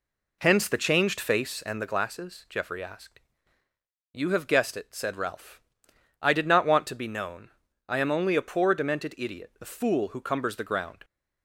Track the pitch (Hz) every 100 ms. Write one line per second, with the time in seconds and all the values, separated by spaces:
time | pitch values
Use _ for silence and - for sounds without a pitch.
0 | _ _ _ _ 160 202 - 127 - 160
1 | 196 - - 110 127 - - 110 107 101
2 | 110 - 180 - _ 107 - 90 92 104
3 | - _ _ _ _ _ _ _ _ _
4 | _ 127 156 190 143 139 123 101 - -
5 | 107 95 92 - - - _ _ _ _
6 | _ _ 143 151 156 175 151 151 - 120
7 | 117 107 92 87 - _ _ _ - 127
8 | 139 151 190 170 - 175 185 175 143 147
9 | 156 - 120 90 - _ 120 - 240 160
10 | 101 131 - 139 123 104 104 98 87 -
11 | - _ _ _